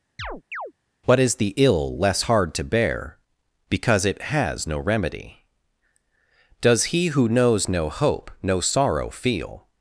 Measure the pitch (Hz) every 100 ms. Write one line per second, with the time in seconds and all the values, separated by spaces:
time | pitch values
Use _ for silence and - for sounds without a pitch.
0 | _ - - 311 _ - - _ _ _
1 | - 127 127 - 104 135 135 87 69 65
2 | 98 92 - 113 85 - 69 117 104 58
3 | 65 - _ _ _ _ _ - - 104
4 | 98 - - 151 98 62 82 73 73 110
5 | 82 50 - - _ _ _ _ _ _
6 | _ _ _ _ _ _ 123 117 - 170
7 | 175 139 117 120 123 107 - 90 78 -
8 | 143 82 - - 92 92 - 131 135 76
9 | 60 - 127 101 52 53 _ _